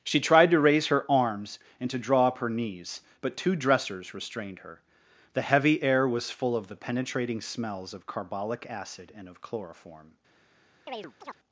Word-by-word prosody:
She 150 - +2
tried 160 +4 +7
to 170 - +6
raise 150 +1 +5
her 140 -2 +2
arms 115 -7 +1 0.2
and 125 0 -5
to 130 0 -4
draw 125 +1 +4
up 125 0 -3
her 120 -2 -3
knees, 100 -7 -6 0.2
but - - -5
two 180 +1 0
dressers 130 - 0
restrained 100 -1 -9
her. - - -18 0.5
The - - -1
heavy 145 +3 +4
air 130 0 +4
was 120 -1 -3
full 125 -2 -2
of 110 -4 -4
the - - -15
penetrating 125 -2 -4
smells 100 -4 -8
of - - -16
carbolic 105 +4 -7
acid - - -12
and 95 -3 -17
of 90 - -23
chloroform. 85 -7 -13
120 Hz, 165 wpm, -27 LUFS, 100-135 Hz, 0.5 s, tried